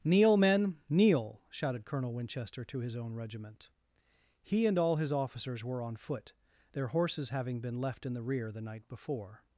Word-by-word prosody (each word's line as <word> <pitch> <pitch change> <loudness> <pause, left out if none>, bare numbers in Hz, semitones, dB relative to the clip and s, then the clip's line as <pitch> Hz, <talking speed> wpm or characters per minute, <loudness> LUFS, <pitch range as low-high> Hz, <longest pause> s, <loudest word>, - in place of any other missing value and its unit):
"Kneel, 205 +7 +8
men! 195 -3 +5
Kneel!" 150 - +5
shouted 125 -7 -4
Colonel 130 -4 -4
Winchester 120 0 -7
to 135 +3 -7
his 120 -1 -5
own 115 -1 -7
regiment. 110 -1 -11 0.7
He 215 +3 +1
and 210 -4 +3
all 165 -1 +4
his 155 -2 0
officers 125 -3 -3
were 125 0 -4
on 115 -1 -6
foot, 110 - -8 0.4
their 135 -3 -3
horses 165 -4 0
having 125 -3 -3
been 120 0 -5
left 135 +1 -4
in 125 - -3
the 120 -1 -6
rear 120 -3 -3
the 110 - -10
night 110 0 -11
before. 125 -5 -8
125 Hz, 180 wpm, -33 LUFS, 115-155 Hz, 0.7 s, Kneel